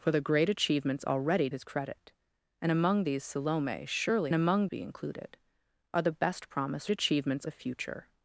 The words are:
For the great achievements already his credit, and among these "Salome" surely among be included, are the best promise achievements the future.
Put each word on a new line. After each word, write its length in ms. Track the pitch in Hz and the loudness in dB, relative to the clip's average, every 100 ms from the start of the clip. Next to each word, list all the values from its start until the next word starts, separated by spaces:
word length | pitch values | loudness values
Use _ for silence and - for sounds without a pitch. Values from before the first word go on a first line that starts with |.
For 80 | - | 2
the 100 | 151 | 0
great 300 | 143 151 170 | 2 4 4
achievements 560 | 208 - 147 139 135 | 2 2 2 2 -2
already 460 | - 135 139 185 135 | 0 0 2 2 2
his 160 | 127 | -2
credit, 500 | - 147 135 - - _ _ _ _ _ | -6 -6 -6 -10 -16 _ _ _ _ _
and 100 | 165 | 0
among 340 | 165 175 208 | 4 4 4
these 200 | 165 135 | 2 -2
"Salome" 600 | - 143 143 160 139 85 147 | -4 -4 0 0 0 -4 -6
surely 480 | - - 226 151 | -4 0 0 2
among 340 | 160 165 202 196 | 2 4 2 0
be 120 | - | -4
included, 540 | - - 143 - - - _ _ _ _ _ | -8 -8 -8 -8 -12 -18 _ _ _ _ _
are 80 | 170 | 0
the 100 | 170 | 0
best 380 | 156 175 185 - | 0 -2 -2 -6
promise 380 | - 139 147 - | -4 -2 -4 -4
achievements 560 | 208 - 147 139 135 | -2 2 2 2 -2
the 80 | 160 | -4
future. 560 | - 127 123 - - - _ | -8 -8 -6 -8 -10 -14 _